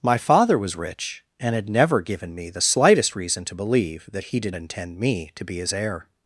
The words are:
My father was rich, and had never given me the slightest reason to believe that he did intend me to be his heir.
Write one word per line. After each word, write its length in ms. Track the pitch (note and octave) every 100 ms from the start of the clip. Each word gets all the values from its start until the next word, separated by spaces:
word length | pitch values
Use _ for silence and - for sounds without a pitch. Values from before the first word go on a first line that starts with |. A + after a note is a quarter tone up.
My 140 | B2+ A#2+
father 400 | - D#3+ A#3 C#3+
was 180 | G2
rich, 480 | E2 E2+ F#2+ - - _ _
and 140 | A#2+
had 160 | A2+ G#2
never 320 | A2 D#3+ B2+
given 320 | F2 F#2+ F2+
me 160 | E2+ E2+
the 100 | F2
slightest 560 | - B2+ D#3 G3 -
reason 300 | G2+ F2 -
to 100 | F2+
believe 540 | F2+ G#2 B2+ F2 D#2+ -
that 160 | G2 -
he 140 | B2
did 160 | G#2
intend 460 | F2+ E2 - F2 E2+
me 320 | B2 G2+ D#2 -
to 100 | F2+
be 120 | F2+
his 140 | F2
heir. 360 | G2 G#2+ F2 - _